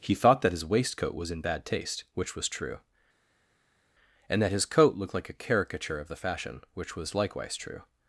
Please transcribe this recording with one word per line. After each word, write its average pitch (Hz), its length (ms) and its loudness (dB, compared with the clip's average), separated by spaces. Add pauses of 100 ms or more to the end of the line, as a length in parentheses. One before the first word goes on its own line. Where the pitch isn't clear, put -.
He 101 120 2
thought - 260 6
that 90 100 4
his 80 140 -6
waistcoat 104 480 0
was 82 160 -6
in 82 120 -6
bad 80 220 -4
taste, - 420 -6 (100)
which - 200 -4
was - 140 -4
true; 58 300 -6 (1500)
and 104 120 2
that 95 120 4
his 101 120 0
coat 151 300 6
looked 95 200 -6
like 90 140 -4
a - 140 -14
caricature 92 560 -2
of 76 120 -10
the 80 80 -8
fashion, 85 440 -6 (140)
which 87 200 -8
was 82 200 -8
likewise 98 420 -2
true. - 280 -12 (240)